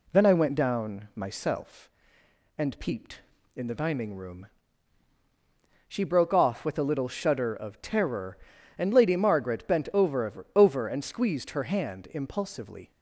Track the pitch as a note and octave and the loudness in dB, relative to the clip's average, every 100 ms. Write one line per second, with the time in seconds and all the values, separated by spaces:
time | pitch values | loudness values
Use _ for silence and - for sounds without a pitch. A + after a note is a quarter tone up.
0 | _ F#3 G#3 F3 D3+ C#3+ C3 A#2+ G#2+ G2+ | _ 4 6 6 4 2 0 0 -4 -8
1 | G#2+ - G2 - E3+ A#2 - - - _ | -12 -8 -8 -4 -4 -4 -6 -20 -20 _
2 | _ _ _ _ _ - D3 - - A2+ | _ _ _ _ _ -6 -6 -4 -6 -6
3 | - - _ _ _ - A#2+ A2+ D#3+ C#3 | -10 -20 _ _ _ -10 -8 -4 -2 -2
4 | A2 F#2+ F#2 F2+ G2 _ _ _ _ _ | -6 -8 -12 -12 -18 _ _ _ _ _
5 | _ _ _ _ _ _ _ _ _ - | _ _ _ _ _ _ _ _ _ -4
6 | F3 F3 E3+ F#3 C3+ A2+ D#3 D3 C#3+ D3 | 2 4 4 4 4 2 -4 -2 0 0
7 | B2+ - D#3+ C3 A#2+ G#2+ G#2+ - - A3 | -2 -2 0 0 -2 -4 -10 -12 -4 0
8 | E3+ A2 F#2 - - - - - F#3 B3+ | 0 -2 -8 -12 -20 -20 -20 -6 4 4
9 | G#3 F3+ G#3 D#3+ B2 A2+ - E3+ D3 G3+ | 6 4 2 2 0 -6 0 0 0 0
10 | F3+ C3+ A2 G2 - G3+ G3+ C3+ A2 C3+ | 2 0 -4 -6 0 6 6 6 -4 -4
11 | - - A#3 C#3+ - D3+ B2 G3 B2+ F#2+ | -6 -2 -2 -2 -4 -6 -2 -2 -2 -8
12 | F2 D3+ C3+ - G3 - G#2 F#2 F#2+ _ | -10 -8 -6 -6 -6 -10 -12 -14 -18 _